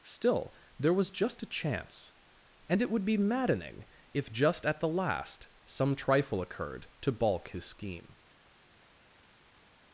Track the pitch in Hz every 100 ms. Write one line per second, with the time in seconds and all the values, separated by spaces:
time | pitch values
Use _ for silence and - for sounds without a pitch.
0 | - - 240 139 - - - - 147 185
1 | 185 - 233 - - - 151 104 - -
2 | - - - - - - - 185 240 220
3 | 190 214 202 247 247 107 76 55 - -
4 | - 143 - 110 147 175 151 156 160 170
5 | 175 73 - - - - - - 135 139
6 | - 135 139 98 90 - 73 64 - -
7 | - 110 113 90 - 90 - - 104 85
8 | - - - - - - - - - -
9 | - - - - - - - - -